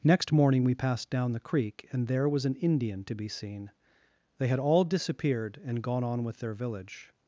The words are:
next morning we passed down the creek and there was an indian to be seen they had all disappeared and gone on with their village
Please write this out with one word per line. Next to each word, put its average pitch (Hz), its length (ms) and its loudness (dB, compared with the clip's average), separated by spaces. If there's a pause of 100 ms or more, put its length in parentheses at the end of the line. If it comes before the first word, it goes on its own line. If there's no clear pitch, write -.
next 165 280 4
morning 139 320 6
we 127 100 4
passed 127 380 -2
down 123 220 0
the 113 60 -4
creek - 520 -2
and 123 160 0
there 131 200 0
was 143 180 0
an 131 100 0
indian 117 480 0
to 113 100 -8
be 107 140 -6
seen 101 420 -10 (680)
they 135 100 0
had 127 120 2
all 156 260 4
disappeared 139 800 -2
and 120 180 -4
gone 123 220 -2
on 120 180 -2
with 113 160 -6
their 113 140 -6
village 104 560 -8 (180)